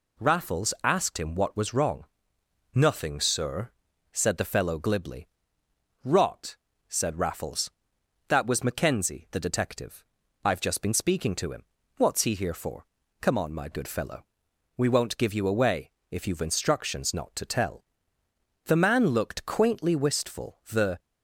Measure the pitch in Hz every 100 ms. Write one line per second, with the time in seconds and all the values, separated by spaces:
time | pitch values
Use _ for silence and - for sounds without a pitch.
0 | _ _ 117 170 - 87 107 - 123 180
1 | - - 80 85 98 - 107 123 143 69
2 | - _ _ _ _ _ _ 123 147 -
3 | 80 73 - - 73 73 120 _ _ _
4 | _ - 113 90 98 104 90 80 107 104
5 | 85 62 - _ _ _ _ _ _ _
6 | 123 185 120 - - - _ _ _ -
7 | 85 80 85 - 78 - - _ _ _
8 | _ _ _ 143 113 120 123 - 165 120
9 | - 65 _ 95 87 - 98 - 57 -
10 | _ _ _ _ 101 92 95 - 98 110
11 | - 180 117 87 85 60 _ _ _ -
12 | 233 - 123 98 92 82 - 58 _ _
13 | _ _ - 120 78 78 73 80 69 -
14 | 71 - _ _ _ _ _ - 123 123
15 | 117 - 113 104 95 104 123 82 - _
16 | _ 90 - 82 80 - - 147 - 69
17 | 67 - - - - - 104 - _ _
18 | _ _ _ _ _ _ - 160 185 247
19 | 208 113 - - - - 226 220 170 160
20 | 143 - - - 110 - - 110 101 87
21 | _ _